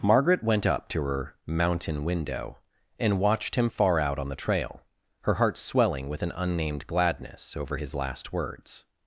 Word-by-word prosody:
Margaret 135 - +5
went 110 -2 +2
up - - +1
to 80 - 0
her 70 -1 -3
"mountain 80 -2 0
window" 85 -2 -3 0.4
and 100 -3 +2
watched 105 +2 +2
him 120 -1 +3
far 90 -7 +3
out 70 -2 0
on 70 -1 -4
the 70 - -6
trail, - - -1 0.4
her - - +2
heart - - +2
swelling 70 0 +3
with 75 +3 -5
an 85 - -1
unnamed 80 -5 -2
gladness 85 0 -1
over 70 0 -4
his 70 0 -6
last 65 -2 -3
words. - - -3
80 Hz, 170 wpm, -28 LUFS, 70-95 Hz, 0.4 s, Margaret